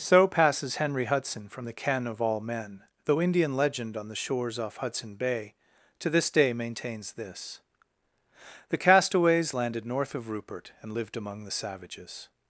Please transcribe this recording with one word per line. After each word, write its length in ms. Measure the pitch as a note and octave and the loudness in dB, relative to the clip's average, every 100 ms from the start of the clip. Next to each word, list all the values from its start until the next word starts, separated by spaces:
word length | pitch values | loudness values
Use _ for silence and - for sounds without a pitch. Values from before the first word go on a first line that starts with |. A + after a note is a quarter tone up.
So 240 | - F#3 | 8 6
passes 520 | F#3+ - D#3 C3+ C3+ - | 6 6 4 4 -6 -2
Henry 280 | D3+ C#3 | -2 -2
Hudson 420 | A#2 C#3 - A2+ G#2 | 0 -2 -2 -12 -12
from 200 | - | -10
the 80 | A#2+ | -10
ken 340 | A2+ - C3 A#2+ | -4 -2 -2 -4
of 140 | A2 | -2
all 180 | A2+ A2 | 0 0
men, 440 | A2 A#2 G#2 G2 _ _ | -2 -6 -8 -14 _ _
though 160 | - D3 | 0 2
Indian 360 | F3 F3 D#3 C3 | 4 4 2 2
legend 400 | C#3+ C3+ A2+ G#2+ | 0 0 -6 -6
on 100 | G#2+ | -8
the 80 | |
shores 420 | G#2+ - C3 A#2+ A2 | -8 -4 -2 -2 -4
off 200 | G#2+ - | -8 -6
Hudson 380 | B2+ - A2+ | -6 -6 -12
Bay 400 | G2+ B2+ A#2+ G#2 _ _ _ _ _ | -6 -2 -2 -6 _ _ _ _ _
to 100 | E3 | 0
this 220 | D#3+ - | 2 4
day 220 | D#3+ C3+ | 4 4
maintains 600 | A#2+ A#2 A2+ B2 A2 G#2 | 2 -6 -6 -8 -10 -12
this 460 | - G2+ - - - _ _ _ _ _ _ _ _ - - _ | -10 -10 -10 -14 -16 _ _ _ _ _ _ _ _ -20 -20 _
the 80 | D#3+ | 2
castaways 800 | F3+ F#3+ F3+ F#3 E3+ E3 D#3+ | 8 8 6 4 6 4 2
landed 320 | B2+ A#2+ A2+ A2 | -2 -2 -2 -4
north 260 | C3 C#3 | -4 -4
of 160 | C3+ A2+ | -6 -6
Rupert 420 | G#2+ - F#2+ - _ | -8 -8 -14 -14 _
and 100 | A2 | -8
lived 240 | A2 G#2+ | -6 -6
among 300 | A#2 G2+ G#2 | -8 -8 -10
the 40 | G#2 | -8
savages. 760 | - G#2 F#2+ F2+ - F2+ - - _ | -8 -8 -10 -14 -16 -16 -18 -18 _